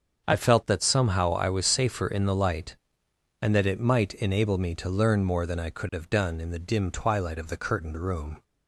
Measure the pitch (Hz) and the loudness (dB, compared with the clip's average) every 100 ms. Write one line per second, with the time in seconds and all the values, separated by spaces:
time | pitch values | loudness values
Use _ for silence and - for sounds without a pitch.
0 | _ _ - - - 117 - 95 - 135 | _ _ -2 0 4 4 4 0 2 2
1 | 123 92 87 92 92 95 - - 127 - | 2 2 2 0 0 0 0 0 0 -2
2 | 98 101 98 95 95 80 - - _ _ | -2 0 0 2 0 -2 -8 -20 _ _
3 | _ _ _ _ 110 104 98 95 120 127 | _ _ _ _ 2 2 2 0 2 2
4 | 101 - 104 98 107 95 90 82 92 95 | 0 -2 0 2 2 0 -2 -4 -4 2
5 | 113 104 95 87 85 85 82 - 92 85 | 2 4 2 0 -2 -4 -6 -6 -6 -6
6 | 80 107 92 82 82 85 87 110 92 - | -2 0 0 -4 -6 -6 -2 0 0 -2
7 | 113 104 87 82 80 85 - - 80 78 | 0 0 -2 -6 -8 -8 -4 -4 -4 -6
8 | 92 87 76 76 _ _ | -4 -4 -6 -12 _ _